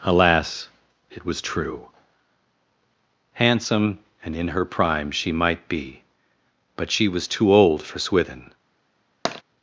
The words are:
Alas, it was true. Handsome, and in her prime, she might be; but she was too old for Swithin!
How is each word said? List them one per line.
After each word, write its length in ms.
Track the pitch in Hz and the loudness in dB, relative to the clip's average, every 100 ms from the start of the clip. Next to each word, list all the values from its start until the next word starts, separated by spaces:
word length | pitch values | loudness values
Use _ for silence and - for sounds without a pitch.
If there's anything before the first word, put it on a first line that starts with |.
Alas, 640 | - 90 87 82 78 - - _ _ _ _ | 4 4 6 4 0 -12 -16 _ _ _ _
it 120 | - | -10
was 180 | 87 80 | -8 -8
true. 480 | - - 71 - - _ _ _ _ _ _ _ _ _ _ _ _ _ _ | -6 -6 -6 -10 -16 _ _ _ _ _ _ _ _ _ _ _ _ _ _
Handsome, 680 | - 120 120 - 110 104 95 _ _ | -2 0 0 0 0 0 -4 _ _
and 100 | 85 | -10
in 120 | 80 85 | -6 -4
her 180 | 82 | -4
prime, 460 | 92 - 87 76 73 | -4 0 0 0 -4
she 200 | - 92 | -6 -4
might 360 | 82 85 82 _ | 0 0 -2 _
be; 340 | 82 67 65 _ _ _ _ _ _ _ | -8 -8 -18 _ _ _ _ _ _ _
but 140 | - 82 | -10 -6
she 180 | - 104 | 0 0
was 200 | 87 - | -2 -6
too 260 | - 104 | 0 6
old 300 | 104 92 78 | 8 6 4
for 160 | - - | -6 -10
Swithin! 520 | - 92 76 65 - _ _ _ _ _ _ _ - - _ _ | -2 0 0 -8 -20 _ _ _ _ _ _ _ -8 -8 _ _